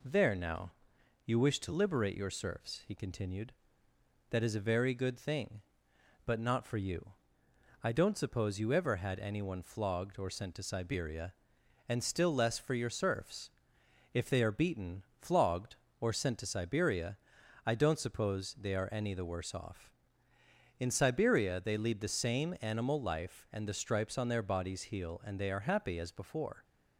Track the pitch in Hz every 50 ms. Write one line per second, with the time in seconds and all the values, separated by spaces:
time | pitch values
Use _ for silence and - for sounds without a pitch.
0 | - 127 147 202 190 127 101 90 87 82 82 - 95 87 - _ - - _ _
1 | _ _ _ _ _ - 113 117 127 147 139 - - - 165 170 202 202 165 127
2 | 107 98 90 - 98 95 - - - 92 - - - - - - - - 104 -
3 | 101 95 - - 98 90 92 98 113 127 - _ _ _ _ _ _ _ _ _
4 | _ _ _ _ _ _ - 117 113 117 107 107 98 113 113 117 123 131 127 120
5 | 127 127 127 - - - 156 147 110 - - 104 _ _ _ _ _ _ _ _
6 | _ - - _ _ - 117 113 117 120 127 127 - - - 107 95 95 87 -
7 | - - - _ _ _ _ _ _ _ _ _ _ - - _ - 117 117 156
8 | 175 214 208 - 151 123 - 120 107 104 98 101 107 110 135 180 180 143 107 87
9 | 98 98 92 101 104 101 104 104 101 95 92 92 87 - - 113 107 98 90 87
10 | 95 98 - - 98 92 - - 104 92 82 - 95 - - 92 90 90 95 90
11 | 85 76 80 80 82 92 - _ _ _ _ _ _ _ _ _ _ - 120 123
12 | - - - - 175 175 151 127 117 117 - - - - 131 120 120 120 - -
13 | - 190 127 - - - - - - - _ _ _ _ _ _ _ _ _ _
14 | _ _ - 123 113 - 139 127 117 110 104 - 156 180 160 110 95 87 87 98
15 | - _ _ _ - - 170 175 131 90 85 90 107 - - _ _ _ _ _
16 | 117 117 110 - - 139 117 - - - - 98 87 87 - 151 180 160 101 85
17 | 82 95 101 - _ _ - - - - - - _ 113 117 110 147 151 156 -
18 | - 123 - - 110 101 98 95 95 - - - 101 101 95 95 95 - 110 107
19 | 107 101 95 90 90 85 85 85 82 - - 87 85 82 - - - - _ _
20 | _ _ _ _ _ _ _ _ _ - - _ _ _ _ _ 127 127 - -
21 | 143 131 123 175 214 247 240 147 104 92 90 92 90 110 107 107 107 117 113 101
22 | 107 104 - - - 120 117 135 151 170 180 - - 107 107 113 120 131 147 147
23 | 123 90 80 80 90 - - - - _ - 107 107 101 101 - - - 120 104
24 | 110 - - 135 123 120 120 117 107 95 98 92 90 95 95 92 - - 110 98
25 | 90 82 85 - - 104 98 95 101 98 95 101 104 147 196 214 - 101 87 85
26 | 85 85 - - 92 - - 160 147 - - - _ _ _ _ _ _ _